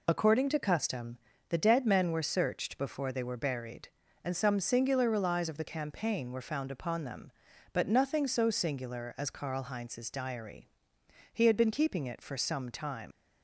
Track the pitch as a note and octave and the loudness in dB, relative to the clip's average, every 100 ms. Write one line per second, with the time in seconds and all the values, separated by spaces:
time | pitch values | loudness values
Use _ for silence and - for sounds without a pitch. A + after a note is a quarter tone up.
0 | - D#3+ G#3+ A3 C#4 D4 - E3 - B2+ | 2 4 6 6 4 0 2 2 0 -6
1 | A#2 A#2+ _ _ _ E3 G#3+ A#3+ B3 F#3+ | -8 -12 _ _ _ 2 4 6 6 4
2 | F3 D#3+ D#3 F#3 C#3+ - - - C#3 - | 4 0 0 0 0 -2 -10 -6 -6 -2
3 | C3+ B2+ B2 B2 C3+ B2 A#2 A#2 - _ | -4 -2 -4 -2 -2 -2 -6 -12 -16 _
4 | _ _ F3 F3 G#3+ G3+ - B3 C4 C4 | _ _ -6 0 2 2 2 2 4 2
5 | A#3+ G#3+ F#3 F3 E3 C#3+ D#3 D#3+ D3+ - | 2 2 2 0 -2 -4 -6 -6 -8 -4
6 | A3 G3 B2 B2+ - D3 C3+ C3+ F3 E3 | -2 -2 -4 -6 -4 -6 -4 -6 -4 -4
7 | C#3 F#2 - _ _ - - - E3 A#3 | -4 -8 -12 _ _ -20 -4 -2 4 4
8 | C4+ D#4 C#4 - A3+ - E3 C#3 B2 B2 | 4 0 0 2 2 2 -2 -2 -4 -6
9 | A#2+ - C#3+ - C#3 C3 B2+ B2+ A#2+ - | -6 -6 -6 -4 -4 -4 -4 -8 -8 -10
10 | A#2 C3+ C3 B2 A2 - - _ _ _ | -8 -6 -4 -6 -8 -14 -18 _ _ _
11 | _ - - - A#3 G#3+ A3 - D#4 F3 | _ -20 -14 4 6 6 4 4 0 0
12 | C3 - - C3+ - D3 B2+ - D3+ B2 | -4 -8 -8 -6 -2 -2 -4 -6 -6 -6
13 | F#2 - _ _ | -10 -16 _ _